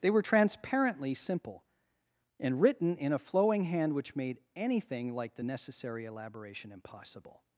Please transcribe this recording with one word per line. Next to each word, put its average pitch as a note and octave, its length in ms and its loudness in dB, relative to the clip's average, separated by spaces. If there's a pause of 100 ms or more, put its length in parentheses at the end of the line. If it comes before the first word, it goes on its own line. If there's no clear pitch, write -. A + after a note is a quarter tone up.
They F3 80 4
were G#3+ 120 6
transparently G#3 920 2
simple B2+ 500 -6 (760)
and C3 200 0
written F3 380 4
in C#3+ 160 0
a C#3+ 60 0
flowing G3+ 460 2
hand D#3+ 280 0
which C#3 220 -4
made C3 240 -4 (160)
anything E3 580 -2
like A#2+ 220 -6
the A#2 80 -6
necessary A#2+ 640 -6
elaboration A2 680 -12
impossible. - 720 -18 (140)